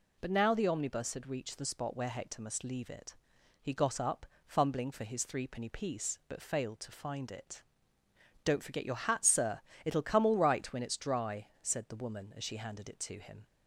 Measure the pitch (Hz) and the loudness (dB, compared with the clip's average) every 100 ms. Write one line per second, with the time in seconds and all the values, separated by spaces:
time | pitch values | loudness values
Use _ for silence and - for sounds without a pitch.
0 | _ _ 175 196 208 226 196 160 139 117 | _ _ 0 4 6 6 4 4 0 -2
1 | 117 127 131 131 - - 139 - 120 123 | -4 -6 -4 -6 -6 -6 -6 -2 -4 -2
2 | 123 120 - - 110 - 127 127 120 - | -2 -4 -8 -8 -6 -6 -4 -6 -6 -10
3 | - - _ _ _ _ - 135 143 - | -12 -16 _ _ _ _ -6 2 2 4
4 | 127 - - _ _ - 139 131 127 - | 0 -2 -10 _ _ 4 4 4 -4 -6
5 | 107 120 - 135 127 - 113 - 202 110 | -6 -4 -2 -2 -4 -6 -8 -4 -6 -4
6 | - - _ - - 156 117 110 - - | -6 -6 _ -12 -2 0 0 -4 -14 -8
7 | 147 139 127 95 - - _ _ _ _ | -6 -4 -6 -8 -12 -16 _ _ _ _
8 | _ _ - _ - 143 - 143 - 123 | _ _ -20 _ 2 2 0 -6 -4 -2
9 | - 226 - - 117 101 - - 160 156 | 2 4 6 4 2 -2 -10 -6 0 0
10 | - 220 220 214 156 123 - 127 123 - | 4 4 6 6 6 4 0 -6 -4 -4
11 | 143 127 110 104 - _ - 123 110 110 | 0 0 0 -6 -10 _ -4 -4 -4 -8
12 | 120 107 98 113 - 107 113 104 101 - | -6 -6 -10 -10 -8 -6 -6 -8 -12 -10
13 | - 98 - 104 - _ | -8 -8 -12 -16 -20 _